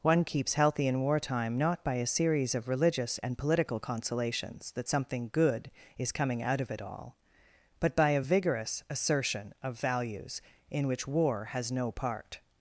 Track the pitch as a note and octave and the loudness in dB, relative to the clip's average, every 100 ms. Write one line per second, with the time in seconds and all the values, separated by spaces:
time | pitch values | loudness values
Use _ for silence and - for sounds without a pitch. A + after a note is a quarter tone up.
0 | D#3+ E3+ E3+ D3 C3 - D3+ - C#3 C3 | 6 6 4 0 0 4 4 4 0 2
1 | C3 D3+ - B2 A2+ A#2+ D#3 F3 D3 B2 | 2 0 0 -2 0 0 0 0 -2 -2
2 | A#2+ - E3 D#3 B2+ B2 A#2 C3 E3 - | -2 2 2 2 2 -2 -2 2 4 2
3 | A#2+ - B2 B2 C#3+ E3 D#3+ A2 - A2+ | -4 -4 -4 -2 2 2 2 -2 -4 -6
4 | - A#2+ A#2+ A#2 - - - - - C#3+ | -4 -2 -2 -4 -8 -12 -8 -8 -2 -2
5 | C3 B2+ A#2 D#3 D#3+ A#2 - - - - | -2 -6 -2 2 2 2 -8 -20 -20 -6
6 | B2 - C#3 A#2+ A#2+ C3 C3 G#2+ G2 G2 | -6 -2 -2 0 -2 -2 -2 -6 -8 -10
7 | A#2+ - _ _ _ _ _ _ E3+ - | -14 -16 _ _ _ _ _ _ 0 4
8 | D3+ C#3+ C3 F#3+ F3+ A#2 A2 - - C#3+ | 4 4 4 2 2 -2 -4 -8 -8 -4
9 | - C#3+ B2+ G#2+ G#2 - C3 A#2 C3 B2 | 0 0 0 -4 -8 -8 -8 -4 -2 0
10 | A#2+ G2+ - - - _ _ D3+ C#3 B2+ | -2 -6 -10 -14 -14 _ _ -2 0 -2
11 | - D3+ D#3 G#2+ G#2+ C3 A#2 B2+ A#2+ - | -2 2 2 0 -4 -6 -4 -2 -2 -2
12 | B2 A2 - - _ _ | -4 -4 -10 -18 _ _